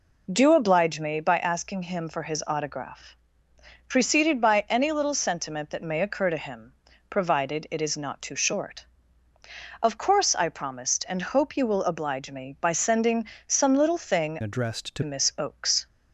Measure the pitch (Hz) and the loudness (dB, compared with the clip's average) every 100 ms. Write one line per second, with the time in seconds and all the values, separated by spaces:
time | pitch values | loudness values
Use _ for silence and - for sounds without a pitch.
0 | _ _ - 185 285 320 202 180 170 151 | _ _ -4 4 6 8 6 4 4 0
1 | 156 156 175 175 175 170 - 196 175 180 | -4 -2 2 2 2 -2 -4 -8 -6 -6
2 | 165 170 156 156 - 151 147 135 95 - | -6 -8 -6 -6 -4 -4 -4 -8 -12 -16
3 | - _ _ _ _ _ - - _ 262 | -20 _ _ _ _ _ -20 -20 _ 2
4 | - 302 311 269 220 208 - 233 294 302 | 4 4 4 4 4 4 2 0 2 0
5 | 294 277 - 175 - 151 151 - 165 160 | 0 0 -2 -4 -6 -8 -6 -8 -4 -2
6 | 202 - 190 160 143 117 110 _ _ _ | -2 -2 -2 -2 -6 -14 -18 _ _ _
7 | _ 202 175 147 139 151 - 160 156 151 | _ -2 2 0 0 -4 -6 -6 -4 -4
8 | 143 - - 143 - 156 - - - _ | -8 -10 -10 -4 -2 -2 -6 -14 -20 _
9 | _ _ _ _ - - - - 226 220 | _ _ _ _ -20 -18 -18 -2 -2 0
10 | - 403 359 - 165 - 143 127 127 - | 2 4 4 2 0 -2 -8 -6 -4 -4
11 | - 185 180 262 302 - 247 196 185 165 | -2 -4 0 0 2 0 0 2 0 -2
12 | 147 135 139 135 131 139 170 160 - 226 | -4 -4 -6 -12 -12 -2 -2 0 2 2
13 | 226 226 226 - - - 277 269 311 339 | 2 0 -4 -14 -4 2 4 6 4 2
14 | - 180 156 160 107 123 117 - - - | 0 0 0 -4 -4 -2 -4 -4 -10 -6
15 | 151 139 - - 147 - - - - _ | -6 -2 -4 -2 -6 -4 -2 -2 -4 _
16 | _ | _